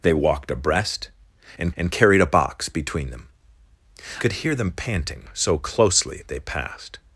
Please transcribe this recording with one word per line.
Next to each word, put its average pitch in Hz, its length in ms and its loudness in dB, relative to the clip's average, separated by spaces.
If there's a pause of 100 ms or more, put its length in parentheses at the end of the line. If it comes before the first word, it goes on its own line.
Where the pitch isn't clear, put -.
They 85 120 4
walked 73 380 0
abreast, 76 580 -2 (480)
and 85 180 -4
and 87 180 -4
carried 98 300 6
a 87 40 6
box - 420 0
between 73 420 -6
them. 58 180 -16 (880)
could - 160 0
hear 160 200 -2
them 113 180 -2
panting, - 640 -6
so 85 240 0
closely - 680 2
they - 120 -8
passed. - 600 -8 (160)